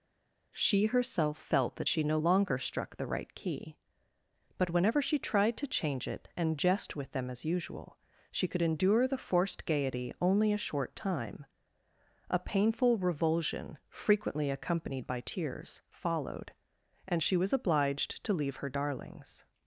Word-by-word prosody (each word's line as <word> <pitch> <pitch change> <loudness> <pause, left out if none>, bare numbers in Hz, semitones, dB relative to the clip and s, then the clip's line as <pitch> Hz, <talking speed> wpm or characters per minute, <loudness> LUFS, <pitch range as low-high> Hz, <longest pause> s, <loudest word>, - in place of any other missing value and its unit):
She 205 0 +4
herself 215 -11 +2
felt 130 -4 0
that - - +1
she 160 -2 +3
no 155 +1 +2
longer 170 -2 +3
struck 130 - -4
the - - -4
right - - -4
key; - - -6 0.8
but 180 -2 +1
whenever 190 +10 +4
she 290 +1 +1
tried 215 -1 +2
to 285 - -3
change 145 - -1
it - - -6
and 160 -2 0
jest 180 +6 +2
with 140 -2 -6
them 130 -3 -3
as 125 +2 -8
usual, 170 +2 -4 0.3
she 185 - 0
could 175 -1 -1
endure 190 +10 +4
the 265 0 -2
forced 180 -2 +1
gaiety 130 -5 0
only 200 +4 +4
a 210 0 -1
short 140 -4 -3
time; 185 -7 -4 0.9
a 180 - +3
painful 225 +6 +3
revulsion, 165 -4 0
frequently 175 -9 +1
accompanied 140 -2 -3
by 125 -1 -3
tears, 120 - -3
followed, - - -4 0.6
and 175 -3 +1
she 185 - +3
was 185 +2 +2
obliged 150 - +1
to 215 - +1
leave 145 -8 -2
her 140 - -2
darlings. 140 0 -5
170 Hz, 155 wpm, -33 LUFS, 145-200 Hz, 0.9 s, She